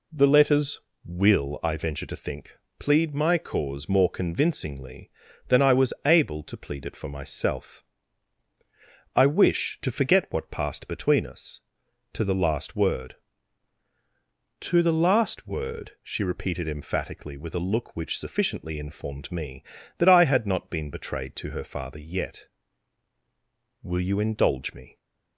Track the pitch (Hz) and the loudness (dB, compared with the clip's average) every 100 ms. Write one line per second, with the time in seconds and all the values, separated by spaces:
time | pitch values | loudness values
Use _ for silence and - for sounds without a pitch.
0 | _ 151 139 147 147 147 143 - _ _ | _ 4 6 8 6 4 0 -8 _ _
1 | - 87 101 90 69 73 82 80 82 80 | -10 4 6 6 2 -4 -2 -2 -4 -4
2 | 87 80 - 71 - _ _ _ - 151 | -6 -6 -6 -8 -12 _ _ _ 2 2
3 | 160 143 156 175 - 90 71 69 73 95 | 2 -2 0 0 -2 -4 -2 -6 0 4
4 | 90 - 87 90 160 - 80 67 65 64 | 4 2 -4 2 0 0 -6 -8 -10 -14
5 | - _ - - - 127 135 131 131 - | -18 _ -20 -20 0 4 6 4 2 0
6 | - 170 117 78 - - - 73 67 - | 2 4 2 -4 -6 -12 -8 -6 -6 -8
7 | 73 71 71 - 101 67 - - _ _ | -8 -8 -6 -2 -2 -2 -8 -20 _ _
8 | _ _ _ _ _ _ _ _ - _ | _ _ _ _ _ _ _ _ -20 _
9 | _ - 139 156 170 - - - 127 - | _ 4 4 6 4 4 -4 -4 -4 -2
10 | 131 185 - 82 - - 73 - - 85 | 2 2 2 -4 -4 -4 -2 -4 -8 -4
11 | - 143 67 - - - _ _ _ _ | 2 2 0 -10 -12 -14 _ _ _ _
12 | _ - 98 95 85 73 - 104 98 69 | _ -4 0 2 2 0 -4 0 0 0
13 | 65 - _ _ _ _ _ _ _ _ | -8 -16 _ _ _ _ _ _ _ _
14 | _ _ _ _ _ _ - 175 165 160 | _ _ _ _ _ _ 0 2 4 2
15 | 175 214 226 - - 78 67 - - _ | 4 2 0 -6 -6 -4 -4 -6 -10 _
16 | - - 92 87 95 85 78 73 - 78 | -10 -4 -2 -2 -2 -2 -4 -4 -4 -4
17 | 76 80 76 71 82 85 90 110 - - | -4 -10 -10 -8 -6 -4 0 -2 -2 -8
18 | 80 - - - 196 - 80 78 73 - | -6 -6 -4 -2 -2 -4 -8 -8 -8 -8
19 | 73 71 - 87 71 67 - - - _ | -8 -8 -6 -6 -6 -10 -18 -20 -20 _
20 | 175 180 156 131 107 92 _ 82 76 76 | 4 6 6 2 2 -2 _ -6 -4 -8
21 | - 67 67 - 76 73 67 73 65 78 | -6 -6 -6 -8 -6 -6 -6 -8 -8 -10
22 | 78 90 67 - - _ _ _ _ _ | -6 -4 -4 -10 -20 _ _ _ _ _
23 | _ _ _ _ _ _ _ _ 90 90 | _ _ _ _ _ _ _ _ -4 -2
24 | 90 98 110 107 95 67 - 65 64 _ | 0 0 -2 2 2 2 -8 -12 -18 _
25 | _ _ _ | _ _ _